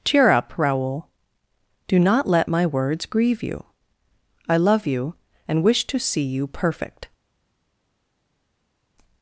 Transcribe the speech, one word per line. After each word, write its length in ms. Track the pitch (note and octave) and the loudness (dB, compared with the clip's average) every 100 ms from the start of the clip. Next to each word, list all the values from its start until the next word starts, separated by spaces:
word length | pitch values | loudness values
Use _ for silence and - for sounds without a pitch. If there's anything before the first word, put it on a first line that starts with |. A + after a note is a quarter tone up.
Cheer 280 | - C#4+ A#3+ | 2 4 6
up, 260 | B2 - - | 4 0 -2
Raoul! 500 | D3 C3+ C3 C#3 - _ _ _ _ _ _ _ - | 0 0 -2 -6 -10 _ _ _ _ _ _ _ 0
do 120 | F#3 | 4
not 260 | F3 A#3+ - | 4 2 2
let 220 | E3+ - | 0 0
my 180 | E3+ F3 | 0 0
words 400 | C#3 C3 E3 - | 0 -2 -4 -4
grieve 380 | A3 A#3+ A#3 | 0 0 -2
you; 220 | - - - _ _ _ _ _ _ _ - | -6 -8 -12 _ _ _ _ _ _ _ -2
I 80 | E3 | 2
love 320 | F3+ G#3+ D#3+ | 4 2 0
you, 280 | B2+ C#3 - _ _ - | -4 -6 -10 _ _ -2
and 140 | D#3 | 2
wish 240 | F3+ A#3+ - | 2 0 -2
to 120 | B3+ | -6
see 260 | - E3+ | -4 -4
you 220 | C#3 C3 C#3 | -2 -4 -6
perfect." 600 | - E3+ - - _ - _ _ _ _ _ _ _ _ _ _ _ _ _ _ _ _ _ _ _ _ _ | -2 -4 -4 -10 _ -20 _ _ _ _ _ _ _ _ _ _ _ _ _ _ _ _ _ _ _ _ _